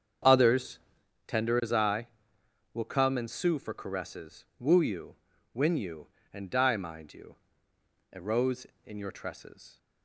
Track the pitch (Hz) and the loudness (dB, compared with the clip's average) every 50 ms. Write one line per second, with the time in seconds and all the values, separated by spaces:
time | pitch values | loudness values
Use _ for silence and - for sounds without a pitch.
0 | _ _ _ _ - 131 131 127 127 117 123 127 - - - - _ _ _ _ | _ _ _ _ 6 8 8 10 8 6 6 4 -2 -8 -16 -20 _ _ _ _
1 | _ _ _ _ _ - - 113 113 117 120 123 120 104 117 110 107 104 101 110 | _ _ _ _ _ -4 -2 -2 0 2 0 0 0 0 2 2 2 2 0 -2
2 | 120 _ _ _ _ _ _ _ _ _ _ _ _ _ _ 117 113 - - 139 | -6 _ _ _ _ _ _ _ _ _ _ _ _ _ _ -8 -8 -2 0 2
3 | 135 135 135 127 117 113 - - - 175 165 135 - - 107 - - 101 95 92 | 2 2 2 -2 -4 -6 -8 -2 0 0 0 0 -4 -8 -10 -8 -6 -4 -4 -4
4 | 90 - - 90 82 78 - - _ _ _ _ 123 139 175 180 160 120 98 85 | -6 -6 -12 -14 -14 -14 -18 -20 _ _ _ _ 0 4 4 4 4 0 -4 -6
5 | 78 76 73 _ _ _ _ _ _ _ _ 117 139 165 175 139 104 90 80 78 | -8 -12 -18 _ _ _ _ _ _ _ _ -2 0 0 0 0 -2 -4 -8 -10
6 | 76 _ _ _ _ _ - 101 98 90 123 127 131 131 117 104 92 82 80 80 | -12 _ _ _ _ _ -12 -10 -8 -2 0 2 2 2 0 0 -4 -8 -10 -12
7 | 80 76 - 85 82 82 - _ _ _ _ _ _ _ _ _ _ _ _ _ | -14 -16 -16 -16 -16 -18 -18 _ _ _ _ _ _ _ _ _ _ _ _ _
8 | _ _ - 92 87 101 110 120 127 131 127 - - - _ _ _ 104 107 104 | _ _ -14 -8 -4 0 2 2 2 2 -2 -4 -8 -20 _ _ _ -12 -10 -8
9 | 101 98 - - - 92 80 - - - - - - - - _ _ _ _ _ | -8 -8 -10 -8 -8 -8 -8 -8 -18 -20 -18 -18 -20 -20 -20 _ _ _ _ _